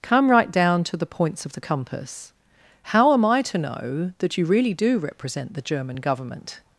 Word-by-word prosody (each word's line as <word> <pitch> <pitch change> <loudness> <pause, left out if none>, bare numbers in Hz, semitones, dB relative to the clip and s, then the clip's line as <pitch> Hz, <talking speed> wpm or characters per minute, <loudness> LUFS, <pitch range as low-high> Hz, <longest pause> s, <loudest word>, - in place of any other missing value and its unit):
"Come 260 +2 +4
right 235 -2 +6
down 175 -2 +3
to 180 - -5
the 170 - -3
points 170 -1 -4
of 150 - -11
the - - -11
compass. 150 -7 -7 0.5
How 240 +8 +5
am 250 -5 +4
I 240 +5 +3
to 205 -6 -4
know 150 +3 -6
that 180 -1 -3
you 180 - +1
really 215 +6 +2
do 225 +7 +1
represent 140 - -8
the 140 - -8
German 130 -2 -6
government?" 130 -2 -6
175 Hz, 195 wpm, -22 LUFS, 140-225 Hz, 0.5 s, right